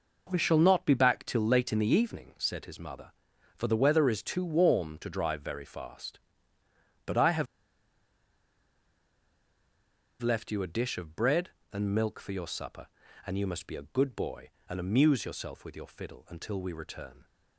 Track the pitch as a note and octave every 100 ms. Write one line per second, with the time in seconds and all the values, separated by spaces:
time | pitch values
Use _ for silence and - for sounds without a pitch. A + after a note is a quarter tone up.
0 | _ _ - F3+ - D#3+ F3 F#3 - B2
1 | B2+ A#2+ - A#2 A2 B2+ B2 G#2+ G#2+ F3
2 | A#3 E2 B1 - - E2+ - D#2 E2 C#2
3 | - _ _ _ _ _ A2+ A2 C#3 D#3
4 | C#3+ A2 - - F3 D#3 F3+ A2+ D#2+ D#2
5 | F2+ F2 E2 D#2 D2+ C#2+ C#2+ - B1+ A#1+
6 | - - _ _ _ _ _ _ _ _
7 | - F#2 D3+ D#3+ C#3 _ _ _ _ _
8 | _ _ _ _ _ _ _ _ _ _
9 | _ _ _ _ _ _ _ _ _ _
10 | _ _ A#2 A2+ - G#2 F2+ F#2+ A#2+ -
11 | D#2+ D#2+ A#2+ D#3 F3+ _ _ G2+ G2+ G#2
12 | A2 - - F#2+ E2+ - C2 - - _
13 | - - - G2 G2 F2 - D2+ D2 -
14 | C#3 A2 D#2+ B1+ C2 _ _ F2+ F2+ A2+
15 | D#3 C3 - D2+ D#2 C#2+ E2 D#2 D2 -
16 | F#2+ B1+ - F2 - G2+ F#2 D#2+ D#2 -
17 | C#2 B1+ _ _ _